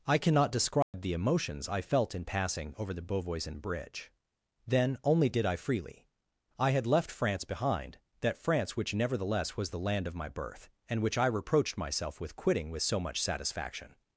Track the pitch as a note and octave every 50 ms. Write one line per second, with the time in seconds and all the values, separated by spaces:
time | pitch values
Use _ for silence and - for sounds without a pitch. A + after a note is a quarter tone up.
0 | _ - D3 D#3 - E3+ D#3 C#3+ C#3+ - A#2 A#2+ - - - D3 C#3 _ - F#2
1 | F#2 F#2 E2+ E2 F#2 A#2+ E3 F3 - - D2+ C#2+ C#2 - G2 G2 - - D3 C3+
2 | A2+ - - F2+ F2 - - G2 F#2+ F2+ - F2 D2+ D2+ D2 - A2 F#2+ F#2 F2
3 | E2+ F2 G2 G2 F2 F2 E2+ E2 - D#2+ D2+ D2+ C#2+ F#2+ F2 E2 - - - -
4 | - - _ _ _ _ _ _ _ _ _ _ _ A2+ B2 B2+ B2+ C3 C3+ -
5 | - C#3+ D#3+ E3 D3+ B2 G#2+ A#2+ G#2 F#2+ F2+ - - - C3 G2 D#2 - - -
6 | _ _ _ _ _ _ _ _ _ _ _ - B2+ C3+ C3 C#3 A2 A#2 C#3 E3+
7 | D#3+ - - - B2+ G#2+ G2 F#2 - - F#2+ F2 B2 C#3 A2 D2 C2 C2 - -
8 | _ _ _ _ - A#2+ G2 - - - E3 C#3 G2+ - - A#2 G#2+ - - G#2
9 | A#2 B2 C3 G#2 F#2+ F#2+ A2 G2 E2 - - - G2+ F2 - E2+ F2+ G2+ G#2 G2+
10 | F2 F2 F2 F2 D2+ C#2+ - E2 C#2+ A1 - - - - _ _ _ - A#2 A2
11 | G#2+ A2 - A#2+ B2 C3 A2+ G#2 - - - D3+ C3 - - - E2 C#2+ - -
12 | E2+ D#2 - - E2+ D#2+ - - - - F3+ G2+ D2+ D#2 E2 D#2 - - A2 F#2+
13 | F2+ D#2 - - - G2 E2 C2+ C2+ - - E2+ C#2 B1 - - - - - _
14 | _ _ _